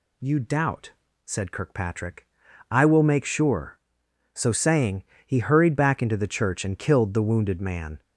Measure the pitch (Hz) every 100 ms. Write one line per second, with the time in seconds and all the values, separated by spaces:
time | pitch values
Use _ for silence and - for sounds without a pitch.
0 | _ _ 131 147 113 147 160 - - _
1 | _ _ - - 95 - 95 - 90 -
2 | 87 - _ _ _ - - 120 156 156
3 | 151 143 - - 151 98 69 - _ _
4 | _ _ _ - 123 107 160 160 113 95
5 | - _ _ 127 110 156 170 143 139 135
6 | 117 107 101 - 101 90 98 95 - 139
7 | 107 110 107 113 101 90 95 87 78 78
8 | _